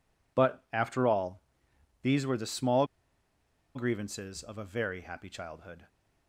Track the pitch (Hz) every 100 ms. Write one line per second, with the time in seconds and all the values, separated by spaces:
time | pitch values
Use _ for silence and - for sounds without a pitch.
0 | _ _ _ - 131 - _ 113 120 127
1 | 123 104 90 98 _ _ _ _ _ _
2 | 127 139 135 120 110 - 127 123 143 _
3 | _ _ _ _ _ _ _ 131 120 104
4 | 101 - 98 95 - 104 98 113 107 90
5 | 87 87 95 - 82 78 87 82 - _
6 | _ _